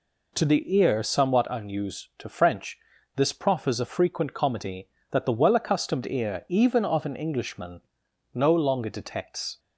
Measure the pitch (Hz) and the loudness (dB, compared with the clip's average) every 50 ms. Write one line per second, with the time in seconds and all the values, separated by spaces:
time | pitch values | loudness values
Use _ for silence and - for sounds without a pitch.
0 | _ _ _ _ _ _ _ - 160 143 151 143 - 156 185 202 190 139 107 110 | _ _ _ _ _ _ _ -2 2 2 2 2 2 2 2 4 4 4 4 2
1 | 110 - - - 139 135 131 123 117 - 127 117 104 101 101 101 101 98 - - | -2 -2 2 2 2 4 4 2 2 2 -4 -8 -6 -6 -4 -4 -4 -4 -6 -10
2 | - _ _ - - 107 - - 165 170 120 95 - - - _ _ _ _ _ | -16 _ _ -16 -16 -14 0 4 4 4 4 0 -10 -14 -14 _ _ _ _ _
3 | _ _ _ 139 139 - - _ - 202 190 139 - 143 120 107 120 - - - | _ _ _ -2 -2 -2 -2 _ 0 0 0 2 0 -2 -2 -2 -4 -4 0 0
4 | 180 175 - - 160 139 _ - - 139 120 104 - 98 92 92 95 _ _ _ | 0 0 2 -4 -4 -4 _ -2 0 0 0 -2 -6 -8 -8 -10 -14 _ _ _
5 | _ _ - 135 - - 117 110 143 185 233 233 - - 202 185 - - 160 131 | _ _ -4 -2 0 0 2 4 4 4 4 2 0 0 -2 -2 -2 -4 -4 -4
6 | 117 - - 127 113 104 95 87 - _ 175 208 240 254 - 247 - 170 - 151 | -4 -4 -4 -2 -2 -2 -4 -6 -6 _ 2 4 4 4 4 2 2 2 0 0
7 | - 156 131 - 151 160 151 127 107 - - - 92 87 87 85 _ _ _ _ | 0 -4 -6 -4 -4 -2 -2 -2 -4 -4 -8 -10 -12 -12 -12 -16 _ _ _ _
8 | _ _ _ _ _ _ _ 123 135 156 170 170 151 135 131 131 110 107 98 107 | _ _ _ _ _ _ _ 0 2 4 4 4 2 0 0 0 -2 -6 -6 -8
9 | 104 - - 104 - _ - - - - - _ _ _ _ | -10 -8 -8 -8 -8 _ -12 -10 -10 -10 -12 _ _ _ _